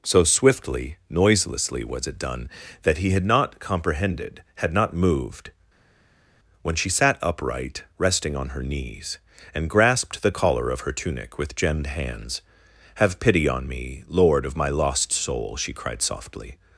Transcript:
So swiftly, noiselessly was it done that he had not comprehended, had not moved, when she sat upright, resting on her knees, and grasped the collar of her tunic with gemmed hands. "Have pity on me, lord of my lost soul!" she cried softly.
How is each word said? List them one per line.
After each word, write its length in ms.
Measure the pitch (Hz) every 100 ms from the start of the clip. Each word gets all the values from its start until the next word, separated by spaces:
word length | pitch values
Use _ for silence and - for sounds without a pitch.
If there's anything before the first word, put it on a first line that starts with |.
So 200 | - 92
swiftly, 720 | 82 - 131 131 - 64 65 - _
noiselessly 720 | 78 101 107 - 58 - 62
was 240 | 57 64 67
it 100 | -
done 320 | 65 62 60 - - -
that 160 | 80 82
he 140 | 95
had 140 | 95
not 340 | 95 123 - -
comprehended, 840 | - 92 82 76 98 87 - - _
had 180 | - 90
not 220 | 90 107
moved, 560 | 85 90 71 55 - - _ _ _ _ _ _ _ _ _ _ _
when 140 | - 80
she 120 | 98
sat 300 | - 139 -
upright, 640 | 85 80 64 62 64 - - -
resting 380 | 92 - 78 71
on 140 | 65
her 120 | 67
knees, 560 | 64 71 62 - - - _ - -
and 180 | - 80
grasped 520 | 104 113 127 - -
the 80 | 104
collar 400 | - 90 60 60
of 100 | 64
her 120 | -
tunic 460 | 69 90 64 53 -
with 180 | 71 -
gemmed 320 | 82 76 69
hands. 520 | 76 64 57 53 - _ _ _ _ - -
"Have 220 | 104 92
pity 300 | 123 90 73
on 200 | 64 64
me, 380 | 62 64 67 -
lord 360 | 87 85 71
of 140 | 67 76
my 100 | 69
lost 420 | 73 71 65 -
soul!" 460 | - - 62 50 55
she 160 | -
cried 300 | - - 58
softly. 560 | - - - - 50 - _